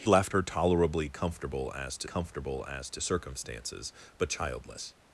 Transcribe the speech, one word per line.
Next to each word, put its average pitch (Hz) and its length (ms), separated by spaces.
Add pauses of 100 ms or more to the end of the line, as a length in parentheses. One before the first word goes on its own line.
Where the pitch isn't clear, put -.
He - 80
left 98 260
her 98 100
tolerably 85 680
comfortable 71 680
as 67 220
to - 120
comfortable 69 640
as 67 220
to - 120
circumstances, - 920 (260)
but - 100
childless. - 680 (180)